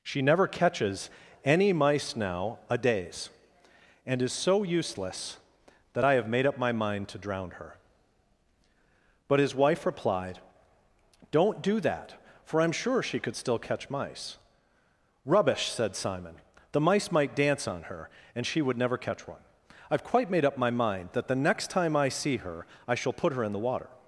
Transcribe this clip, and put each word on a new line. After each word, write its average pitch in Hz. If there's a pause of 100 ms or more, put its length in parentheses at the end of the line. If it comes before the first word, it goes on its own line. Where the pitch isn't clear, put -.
She -
never 160
catches 104 (340)
any 185
mice 147
now 98 (100)
a 120
days, 104 (760)
and 127
is 127
so 196
useless 160 (560)
that 123
I 139
have 113
made 127
up 135
my 123
mind 104
to -
drown 95
her.' - (1500)
But 143
his 127
wife 143
replied, 92 (920)
'Don't 170
do 208
that, 92 (280)
for 160
I'm 165
sure 226
she -
could -
still 117
catch -
mice.' 127 (880)
'Rubbish,' 151
said 107
Simon. 90 (340)
'The 147
mice 190
might 143
dance 139
on 87
her 80 (260)
and 120
she -
would 127
never 123
catch -
one. 82 (500)
I've 151
quite 240
made 170
up 139
my 123
mind 104
that 120
the 131
next 143
time 170
I 143
see 135
her, 85 (220)
I 120
shall 120
put 165
her 127
in 104
the 101
water. 113 (180)